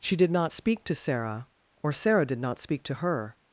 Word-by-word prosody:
She 190 - +2
did 180 -1 +5
not 170 -3 +2
speak 225 +6 -1
to 175 - 0
Sarah, 115 -5 -3 0.3
or 150 - +1
Sarah 205 +4 +4
did 135 -3 -3
not 125 -1 -3
speak 150 -4 -4
to 140 - -3
her. 135 -9 -2
150 Hz, 220 wpm, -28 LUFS, 125-180 Hz, 0.3 s, did